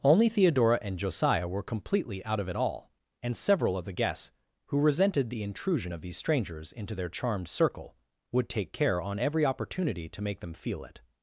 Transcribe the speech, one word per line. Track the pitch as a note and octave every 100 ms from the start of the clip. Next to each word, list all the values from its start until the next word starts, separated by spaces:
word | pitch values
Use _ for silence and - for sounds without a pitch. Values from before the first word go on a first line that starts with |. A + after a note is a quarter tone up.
Only | C#3 F3+ A3+
Theodora | G#3+ F#3 C3 A#2 A#2
and | G#2 F2+
Josiah | F#2+ - D3 F#2+ F2
were | F#2+
completely | - A2 - G3+ - F#2+
out | A2 G#2+
of | F#2
it |
all, | F2+ B2 B1 - _ _ _
and | A#2+ A#2
several | - F#3+ A#2 F#2
of |
the | F2+
guests, | F#2 G#2+ D#2 - _ _ _ _
who | C#3+
resented | D3+ C#3+ G3 D3+ A#2+
the | A#2
intrusion | G2+ G2 - D3 F2
of | E2+
these | F2+ F2
strangers | - D3 G2+ D#2+ E2
into | - G#2
their | F#2+ F2
charmed | - B2 G2+ F2+
circle, | - D#3+ - C2+ _ _ _ _
would | B2 A#2+
take | A2+ F#2
care | - C#3+ F2+
on | F2+ G2+
every | C3 D#3
opportunity | D3 C3 A2 - E3+ E2+ E2
to | -
make | G#2 G2
them | F2
feel | E2 - E2+
it. | B1+ - _ _